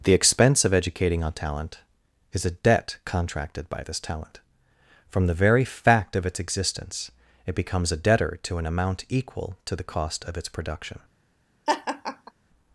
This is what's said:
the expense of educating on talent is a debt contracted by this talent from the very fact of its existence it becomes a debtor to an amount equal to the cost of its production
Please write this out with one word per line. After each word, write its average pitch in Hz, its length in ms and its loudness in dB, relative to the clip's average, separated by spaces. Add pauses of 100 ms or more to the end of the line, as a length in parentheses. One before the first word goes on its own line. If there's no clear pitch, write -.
the 98 100 6
expense 123 520 6
of 95 80 4
educating 87 500 0
on 78 100 -4
talent 76 460 -8 (540)
is - 100 -2
a - 80 0
debt - 540 2
contracted 78 640 -4
by - 140 -8
this - 160 -8
talent - 400 -10 (720)
from 92 160 2
the 87 80 2
very 107 280 6
fact - 520 2
of 92 100 0
its 90 140 -6
existence - 720 -6 (340)
it 90 80 -4
becomes 90 380 -2
a 82 60 -2
debtor 82 460 2
to 87 140 -6
an 82 80 -4
amount 90 440 -2
equal - 560 -6
to - 100 -4
the 90 80 -8
cost - 420 -6
of 85 120 -8
its 85 120 -10
production - 500 -10 (1800)